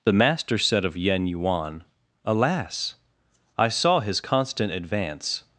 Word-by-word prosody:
The 110 - +4
Master 120 +3 +3
said 105 -1 +3
of 90 -3 -3
Yen 95 0 +1
Yuan, 85 -3 -3 0.4
'Alas! 125 - 0 0.6
I 115 - +4
saw 170 +11 +3
his 100 -3 -1
constant 130 -6 -1
advance. 90 -3 -4
105 Hz, 130 wpm, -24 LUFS, 90-115 Hz, 0.6 s, The